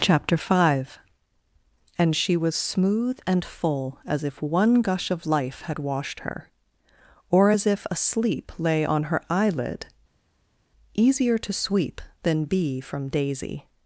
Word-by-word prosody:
CHAPTER 170 -2 +4
five 160 -6 +2 1.0
"And 165 -2 +4
she 175 +3 +2
was 165 -1 0
smooth 220 +7 0
and 185 -1 +1
full, 135 -5 -4
as 150 0 -3
if 145 -1 -6
one 195 +11 +4
gush 185 -4 -1
Of 170 -2 -3
life 140 -4 -1
had 155 - -4
washed 140 -1 -5
her, - - -9 0.8
or 195 +3 +7
as 210 0 +3
if 205 -1 +1
a - - -2
sleep 225 0 0
Lay 160 -2 +1
on 155 0 +1
her 160 +1 -1
eyelid, 180 - -1 1.0
easier 245 +1 +3
to 210 - -6
sweep 195 -1 -1 0.2
Than 155 -3 +1
bee 150 -6 -1
from 135 +1 -7
daisy." 140 -2 -4
165 Hz, 145 wpm, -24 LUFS, 150-195 Hz, 1.0 s, or